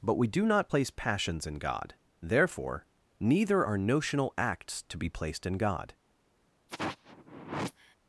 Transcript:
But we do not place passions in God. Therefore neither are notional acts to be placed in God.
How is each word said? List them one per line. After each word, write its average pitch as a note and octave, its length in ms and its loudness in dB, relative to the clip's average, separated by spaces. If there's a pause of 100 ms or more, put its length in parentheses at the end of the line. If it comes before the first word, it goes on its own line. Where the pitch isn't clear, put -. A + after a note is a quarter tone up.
But G#2 140 2
we A#2+ 100 4
do E3+ 180 2
not G#3 240 4
place C#3 280 2
passions F#2+ 520 -2
in D2+ 80 -4
God. B1+ 400 -4 (280)
Therefore E2+ 640 0 (320)
neither F#3+ 460 4
are G#2 160 2
notional C3+ 600 0
acts - 500 -4
to - 100 -12
be E2+ 100 -4
placed - 380 -6
in F2+ 80 -2
God. F#2+ 400 -2 (2250)